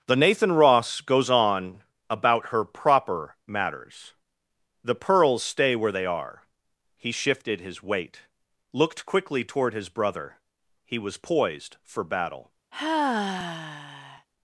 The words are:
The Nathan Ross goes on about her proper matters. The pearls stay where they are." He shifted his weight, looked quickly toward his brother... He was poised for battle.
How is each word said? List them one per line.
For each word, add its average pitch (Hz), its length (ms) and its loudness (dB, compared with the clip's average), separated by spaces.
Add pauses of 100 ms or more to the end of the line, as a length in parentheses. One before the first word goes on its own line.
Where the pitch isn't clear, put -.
The 127 80 4
Nathan 190 360 4
Ross 139 480 6
goes 131 300 2
on 101 540 2 (260)
about 113 380 0
her 110 180 -2
proper 95 800 0
matters. 82 680 -8 (720)
The 117 120 -2
pearls 151 480 2
stay 135 320 0
where 110 160 0
they 92 160 -4
are." 78 340 -6 (560)
He 120 140 -8
shifted 117 500 -4
his 90 220 -14
weight, 95 380 -6 (520)
looked 156 320 -2
quickly 156 400 -4
toward 123 300 -2
his 101 140 -8
brother... 90 480 -6 (460)
He 120 160 -8
was 101 160 -8
poised 101 680 -4
for - 180 -8
battle. 80 480 -6 (1900)